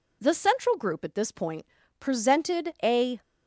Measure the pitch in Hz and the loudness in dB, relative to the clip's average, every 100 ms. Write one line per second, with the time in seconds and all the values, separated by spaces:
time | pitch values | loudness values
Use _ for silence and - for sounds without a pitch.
0 | _ _ 233 339 392 494 494 381 202 160 | _ _ 0 2 2 2 0 0 -2 -4
1 | 160 196 220 - 165 160 - _ _ _ | -6 -4 -6 -4 -6 -6 -14 _ _ _
2 | - 254 214 294 320 349 330 - 220 240 | -4 0 2 2 2 -4 -4 -2 0 2
3 | 247 240 _ _ | 0 -4 _ _